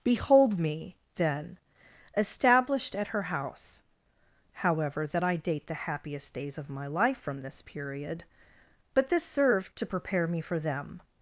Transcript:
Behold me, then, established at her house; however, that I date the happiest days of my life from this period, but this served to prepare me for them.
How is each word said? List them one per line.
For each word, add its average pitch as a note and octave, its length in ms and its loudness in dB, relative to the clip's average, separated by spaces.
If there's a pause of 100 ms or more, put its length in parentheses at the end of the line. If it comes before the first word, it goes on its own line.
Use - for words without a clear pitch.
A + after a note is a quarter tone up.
Behold B3 560 6
me, D#3+ 380 -4 (180)
then, D#3 440 -2 (580)
established B3+ 800 2
at G3+ 120 -4
her G3+ 160 -4
house; D3+ 580 -6 (720)
however, D#3 540 0
that F3 180 0
I F3+ 120 2
date D#3 300 -2
the C#3+ 80 -6
happiest C#3+ 600 -8
days C#3 240 -6
of C#3+ 120 -10
my C#3 160 -8
life G3 320 0
from C#3 260 -6
this C3+ 200 -10
period, C#3+ 640 -8 (680)
but C4 140 4
this F4 160 2
served B3 520 2
to G#3 100 -4
prepare F3 400 -2
me E3 140 -2
for E3 180 -4
them. D3+ 420 -6 (220)